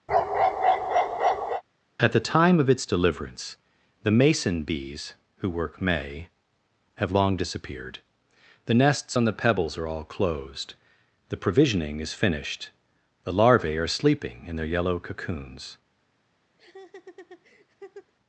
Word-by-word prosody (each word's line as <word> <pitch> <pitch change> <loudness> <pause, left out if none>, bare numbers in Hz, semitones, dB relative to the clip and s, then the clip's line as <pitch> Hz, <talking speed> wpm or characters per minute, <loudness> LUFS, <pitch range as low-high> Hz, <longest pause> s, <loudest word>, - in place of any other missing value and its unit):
At - - +4
the - - +4
time 170 +2 +5
of 135 -2 +4
its 130 0 +1
deliverance, 75 -8 -2 0.5
the 105 - +3
Mason 130 - +3
bees, 75 -2 -7 0.3
who 100 - -2
work 85 +2 -6
May, 80 -2 -3 0.7
have - - -3
long 95 -1 +2
disappeared. 65 -7 -8 0.7
The 115 - 0
nests 135 +1 +3
on 120 - +3
the 110 - +2
pebbles 95 - 0
are 80 -1 -6
all 80 -1 -7
closed, 70 -3 -5 0.5
the - - -6
provisioning 95 - +2
is 80 0 -6
finished, - - -3 0.5
the 90 - -5
larvae 110 -5 +5
are 85 0 -2
sleeping 145 0 0
in 85 - -9
their 80 0 -5
yellow 90 +2 -2
cocoons. 65 -5 -10
90 Hz, 115 wpm, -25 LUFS, 80-115 Hz, 0.7 s, time